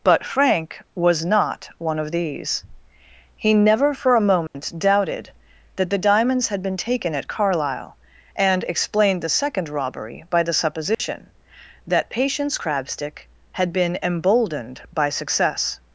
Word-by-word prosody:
But - - +5
Frank 260 - +1
was 175 -2 +2
not 210 +5 0
one 160 -2 -3
of 155 0 -4
these. 170 -3 -2 0.7
He 215 - +2
never 215 +7 +5
for 260 -2 +3
a 230 - +5
moment 170 -9 0
doubted 200 +2 +1 0.4
that 190 -1 -1
the 200 - +1
diamonds 230 +6 +3
had 200 -3 -4
been 190 -1 -2
taken 230 -6 -2
at 140 - -4
Carlisle, 165 -10 -1 0.4
and 190 -2 +2
explained 195 +2 +1
the 165 - -3
second 195 - 0
robbery 130 -4 -6
by 170 -1 +3
the 170 0 -2
supposition 160 +9 -1 0.6
that - - +1
Patience 280 +3 -1
Crabstick 145 -1 -5 0.3
had 185 -2 -1
been 180 0 0
emboldened 175 - 0
by 150 -2 +1
success. 145 - 0
185 Hz, 140 wpm, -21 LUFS, 160-215 Hz, 0.7 s, But